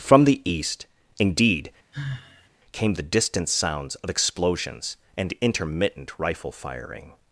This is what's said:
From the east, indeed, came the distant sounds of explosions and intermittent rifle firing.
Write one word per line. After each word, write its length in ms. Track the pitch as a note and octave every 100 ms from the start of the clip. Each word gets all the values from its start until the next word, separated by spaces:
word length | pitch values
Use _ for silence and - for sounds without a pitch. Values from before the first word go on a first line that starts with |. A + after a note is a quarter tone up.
From 240 | - C3+
the 160 | C#3+ C3 F#2
east, 380 | E2 - - - _ _ -
indeed, 520 | G2 F2 A#2 D#2+ - _ _ C#3+ C#3 C3 - - _ _ _
came 220 | - A2
the 100 | F2
distant 440 | D#2 A2 - F#2+ E2
sounds 460 | - E2+ D2 C#2 -
of 80 | F2+
explosions 880 | - - - F2 F2+ - A#1 - - _ -
and 160 | F#2 -
intermittent 760 | A#2+ - E2 D#2+ G2 - C2+ -
rifle 340 | E2 - D2+
firing. 640 | - C2+ B1+ A#1 - - - _